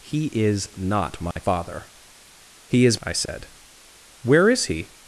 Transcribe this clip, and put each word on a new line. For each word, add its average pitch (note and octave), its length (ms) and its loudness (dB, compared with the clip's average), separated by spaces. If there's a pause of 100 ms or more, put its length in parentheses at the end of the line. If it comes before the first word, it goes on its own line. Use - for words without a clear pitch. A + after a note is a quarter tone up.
"He D3+ 300 -4
is G#2 420 0
not F#2+ 460 -4
my E2+ 180 -6
father; F2 540 -4 (760)
he B2 160 4
is," A#2 180 4
I F2 100 -6
said; - 360 -8 (760)
"where D#3 260 6
is B3 180 0
he? D#2+ 200 -6 (200)